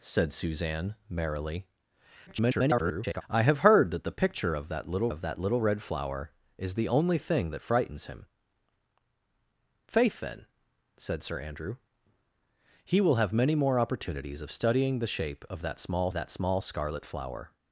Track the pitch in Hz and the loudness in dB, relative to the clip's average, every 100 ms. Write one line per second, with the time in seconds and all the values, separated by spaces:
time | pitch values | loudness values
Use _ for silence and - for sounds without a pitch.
0 | - - 80 - 82 78 82 78 95 107 | 0 2 2 0 -2 -2 -2 -2 -4 -6
1 | - 85 80 73 76 85 - _ _ _ | -6 -4 -2 -2 -4 -6 -10 _ _ _
2 | _ - - - 113 - 135 - 85 80 | _ -20 -10 0 0 2 2 2 0 -2
3 | - - - 113 117 147 202 208 98 87 | -4 -6 -2 4 4 6 8 8 6 0
4 | 95 - 185 - 90 78 78 80 - 90 | -4 0 -2 0 -2 -2 -4 -6 -4 -2
5 | 120 78 82 - 92 120 107 104 - 73 | -2 -2 -6 -2 -2 2 0 0 -4 -4
6 | 69 69 80 _ _ - 92 98 104 127 | -4 -6 -8 _ _ -8 -6 -2 2 2
7 | 175 170 - 156 82 73 - 120 - 73 | 2 0 0 -2 0 -6 0 0 0 -6
8 | - - - _ _ _ _ _ _ _ | -10 -12 -16 _ _ _ _ _ _ _
9 | _ _ _ _ _ _ _ _ _ 226 | _ _ _ _ _ _ _ _ _ 4
10 | 240 - 62 55 - _ _ _ _ _ | 4 2 -10 -10 -18 _ _ _ _ _
11 | - 82 - 80 73 73 82 123 _ _ | -4 -4 -4 -6 -6 -6 -8 -8 _ _
12 | _ _ _ _ _ _ _ _ - 190 | _ _ _ _ _ _ _ _ 0 4
13 | 185 117 104 110 135 156 139 127 117 123 | 4 4 4 4 2 2 2 2 2 -2
14 | - 71 69 71 73 - 113 123 135 131 | -4 -6 -6 -8 -8 0 2 2 2 0
15 | 113 - 78 69 - 85 80 - - 90 | -2 -2 -4 -6 -10 -6 -6 -4 -2 0
16 | 92 87 - - 90 95 - - 76 76 | 0 -2 -6 -4 0 0 -2 -4 -4 -4
17 | - 78 65 58 57 _ _ | -8 -8 -8 -8 -12 _ _